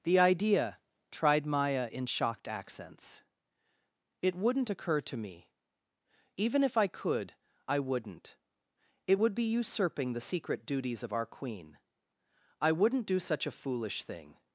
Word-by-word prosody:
"The 175 +3 +5
idea!" 185 +3 +5 0.3
tried 150 -1 +4
Maya 140 -4 +1
in 130 +2 -4
shocked 115 -1 -1
accents. - - -10 1.0
"It 185 0 +2
wouldn't 240 +6 +1
occur 165 -6 0
to 135 - -7
me. 95 -6 -10 0.9
Even 235 +8 +3
if 265 -4 +1
I 215 -3 +5
could, - - -3 0.3
I 145 +2 +2
wouldn't. 125 -10 -5 0.7
It 195 +1 +5
would 220 0 +3
be 235 - 0
usurping 195 - 0
the 120 - -4
secret 165 +8 -4
duties 130 -5 -3
of 120 -3 -7
our 115 +1 -1
queen. 95 - -10 0.8
I 155 +1 +5
wouldn't 220 +8 +3
do 185 -1 +2
such 160 -4 -1
a - - -3
foolish 120 -6 -4
thing." 75 -3 -12
150 Hz, 145 wpm, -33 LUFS, 120-195 Hz, 1.0 s, The